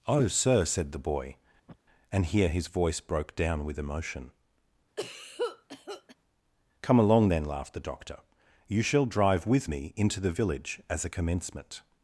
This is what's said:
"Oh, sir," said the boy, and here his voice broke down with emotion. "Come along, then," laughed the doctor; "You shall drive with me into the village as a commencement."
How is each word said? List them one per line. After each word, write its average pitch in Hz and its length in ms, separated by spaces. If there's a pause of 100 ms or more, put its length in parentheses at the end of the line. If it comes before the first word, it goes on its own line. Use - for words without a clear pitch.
"Oh, 135 200
sir," 110 380
said 76 280
the 71 120
boy, 67 300 (760)
and 95 140
here 92 220
his 85 180
voice 85 340
broke 76 340
down 82 300
with 73 140
emotion. 71 520 (2500)
"Come 127 160
along, 110 300
then," 82 160
laughed 71 300
the - 120
doctor; - 320 (480)
"You 104 160
shall 143 240
drive 98 400
with 123 240
me 73 300
into 104 240
the 95 100
village 85 560
as - 160
a 87 60
commencement." 85 720 (220)